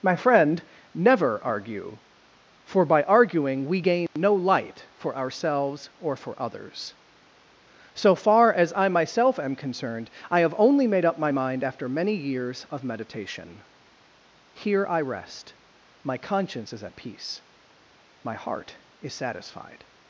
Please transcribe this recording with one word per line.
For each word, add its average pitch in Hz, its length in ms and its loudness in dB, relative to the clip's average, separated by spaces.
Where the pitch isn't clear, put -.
My 185 120 4
friend, 170 480 4
never 165 480 4
argue; 107 560 -6
for 185 220 2
by 151 180 4
arguing 151 640 2
we 180 160 -2
gain 175 420 0
no 202 120 4
light 180 640 0
for 131 220 -8
ourselves 143 720 -4
or 151 160 -4
for - 260 -10
others. 107 540 -10
So 196 180 6
far 220 400 6
as 170 220 2
I 196 140 2
myself 185 500 2
am 135 160 -4
concerned, 117 560 -8
I 175 120 4
have 165 140 2
only 269 300 6
made 196 180 2
up 165 140 2
my 151 140 0
mind 131 340 -2
after 131 240 -6
many 170 260 -2
years 131 560 -6
of 135 140 -8
meditation; 107 800 -10
here 202 340 -2
I 165 140 -2
rest, 120 540 -8
my 131 140 -4
conscience 185 560 -4
is 107 100 -14
at 92 140 -16
peace, - 440 -14
my 113 120 -6
heart - 420 -10
is - 140 -12
satisfied. - 720 -12